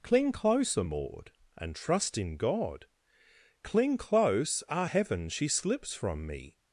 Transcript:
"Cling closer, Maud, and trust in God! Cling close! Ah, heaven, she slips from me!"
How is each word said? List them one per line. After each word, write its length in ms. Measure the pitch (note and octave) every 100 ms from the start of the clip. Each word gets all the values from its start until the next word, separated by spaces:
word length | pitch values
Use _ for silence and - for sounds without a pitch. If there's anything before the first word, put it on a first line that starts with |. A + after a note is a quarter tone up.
"Cling 280 | - B3 C#4+
closer, 520 | - G#3+ B3 B3 -
Maud, 520 | F2 D2+ C#2+ - - _ _ -
and 180 | E2
trust 420 | D#2 - F#3 - A2+
in 200 | F2+ D#2
God! 500 | A2 G#3 A2+ C#2 - _ _ _ _ _ _ _
Cling 340 | - G#3 C4+ C4
close! 640 | - A3 F#3 G#2 D#3 - -
Ah, 180 | D#3+
heaven, 460 | F3 F#3 G#3 F2+ E2
she 200 | - D3
slips 460 | - F#3 - -
from 320 | - G2 D2+ D#2
me!" 320 | C#2+ C2+ _ _